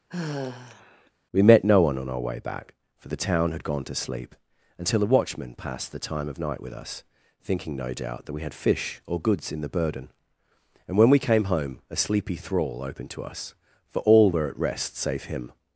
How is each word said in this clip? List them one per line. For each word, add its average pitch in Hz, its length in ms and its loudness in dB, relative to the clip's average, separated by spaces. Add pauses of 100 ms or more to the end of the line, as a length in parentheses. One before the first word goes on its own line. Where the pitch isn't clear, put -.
(1300)
We 95 120 4
met 113 200 8
no 104 180 6
one 71 180 2
on 65 100 -6
our 64 100 -4
way 60 200 -6
back, 50 340 -10 (240)
for - 100 -20
the 73 100 -6
town 85 340 0
had 80 120 -8
gone 73 220 -4
to 73 100 -10
sleep, - 400 -8 (440)
until 101 240 2
a - 20 4
watchman 104 480 0
passed - 380 -8
the 71 80 -10
time 76 280 -4
of 73 120 -8
night 76 200 -4
with 60 140 -10
us, - 300 -12 (380)
thinking 85 340 -4
no 64 180 -4
doubt 60 320 -8
that - 80 -8
we 76 80 -6
had 78 120 -6
fish - 520 0
or 85 160 -2
goods 98 300 0
in 78 100 -4
the 73 80 -4
burden. 71 400 -2 (760)
And 90 100 0
when 117 140 8
we 143 80 6
came 110 260 2
home 73 360 -2 (100)
a 82 40 -8
sleepy 104 400 0
thrall 76 480 -2
opened 67 280 -8
to - 120 -8
us, - 300 -12 (340)
for - 160 -4
all 110 280 8
were 78 200 2
at - 80 -8
rest - 400 -4
save 69 280 -4
him. 65 260 -6 (240)